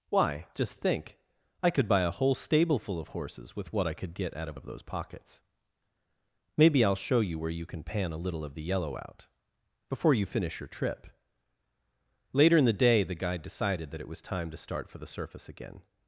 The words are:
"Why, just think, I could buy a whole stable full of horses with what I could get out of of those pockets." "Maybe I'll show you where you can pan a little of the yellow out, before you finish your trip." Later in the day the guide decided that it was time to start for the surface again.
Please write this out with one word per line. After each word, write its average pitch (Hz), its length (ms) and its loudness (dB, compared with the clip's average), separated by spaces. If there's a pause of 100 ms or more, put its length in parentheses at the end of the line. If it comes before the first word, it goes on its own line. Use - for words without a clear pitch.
"Why, 87 460 0
just - 220 -2
think, 123 420 -2 (420)
I 180 80 4
could 131 180 2
buy 98 140 4
a 87 100 2
whole 135 240 2
stable 160 440 2
full 90 200 -4
of 78 100 -8
horses 69 460 -8
with 101 160 -8
what 98 160 0
I 85 60 -2
could 85 200 -8
get 92 220 -4
out 80 140 -6
of 73 100 -10
of - 120 -12
those 57 160 -10
pockets." - 600 -10 (1160)
"Maybe 151 260 6
I'll 98 140 4
show 123 240 2
you 85 180 -2
where 82 100 -2
you 82 160 -4
can 78 200 -10
pan 95 260 -2
a 80 60 -6
little 82 260 -4
of 71 120 -10
the 80 80 -8
yellow 80 340 -2
out, - 320 -14 (580)
before 147 260 2
you 107 120 4
finish 90 340 -4
your 71 80 -10
trip." - 400 -6 (1300)
Later 160 240 8
in 143 80 8
the 117 80 6
day 113 320 6
the 87 100 -4
guide 90 260 -2
decided 82 500 -4
that 78 100 -8
it - 80 -10
was 80 120 -10
time 85 300 -4
to 78 60 -10
start 76 320 -6
for - 80 -16
the 76 100 -10
surface - 400 -10
again. 62 360 -14 (240)